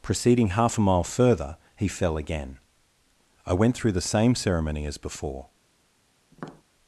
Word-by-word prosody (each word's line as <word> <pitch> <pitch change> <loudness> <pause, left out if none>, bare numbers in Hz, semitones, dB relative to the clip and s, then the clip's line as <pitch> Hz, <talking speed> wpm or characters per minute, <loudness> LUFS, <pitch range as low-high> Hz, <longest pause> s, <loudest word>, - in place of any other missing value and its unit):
Proceeding 120 +2 +3
half 115 +4 +1
a - - +4
mile 95 -4 +3
further, 85 - +1 0.2
he - - -2
fell 80 - -2
again. 70 -3 -8 0.9
I - - -2
went 110 +7 +3
through 120 -2 0
the 90 -3 -2
same 115 +3 +4
ceremony 80 -9 -2
as 75 -2 -8
before. 65 0 -10
90 Hz, 140 wpm, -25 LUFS, 75-115 Hz, 0.9 s, a